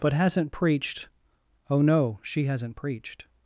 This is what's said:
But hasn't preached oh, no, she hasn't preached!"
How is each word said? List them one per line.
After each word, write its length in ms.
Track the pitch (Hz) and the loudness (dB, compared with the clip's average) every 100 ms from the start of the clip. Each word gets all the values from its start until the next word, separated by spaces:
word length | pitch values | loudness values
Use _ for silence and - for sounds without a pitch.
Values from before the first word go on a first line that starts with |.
But 100 | 147 | 0
hasn't 400 | 147 185 185 156 | 2 2 2 -2
preached 560 | - 170 147 - - - _ _ _ _ _ _ | 0 0 0 -2 -10 -16 _ _ _ _ _ _
oh, 120 | 143 | 4
no, 380 | 147 160 127 107 | 6 4 2 -4
she 220 | - 156 | -6 -4
hasn't 300 | 139 131 120 | -2 -4 -6
preached!" 500 | 113 147 113 - - - _ | -8 -8 -8 -12 -18 -20 _